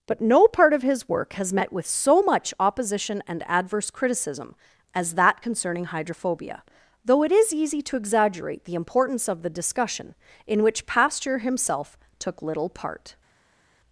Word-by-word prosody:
But 225 -1 -4
no 270 - +8
part 340 -9 +6
of 295 - +2
his 260 -2 -1
work - - -3
has 195 -1 -4
met 190 -1 0
with 175 -3 -6
so 295 +7 +5
much 375 -2 0
opposition 205 0 -1
and 170 -3 -8
adverse 185 +4 -1
criticism 225 - -4 0.4
as 175 -2 -2
that 180 0 +4
concerning 180 -7 -4
hydrophobia, 170 +1 -7 0.4
though 265 +4 +5
it 310 - 0
is 435 -3 +5
easy 310 -1 -2
to 275 -1 -6
exaggerate 210 -6 -1
the 175 -1 -8
importance 250 +7 -1
of 185 -5 -4
the 175 - -5
discussion, 175 +8 -4 0.3
in 215 0 +1
which 220 0 +1
Pasteur 265 +1 +1
himself 245 - -2 0.2
took 180 -3 -8
little 160 +2 -5
part. - - -12
210 Hz, 160 wpm, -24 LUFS, 175-260 Hz, 0.4 s, no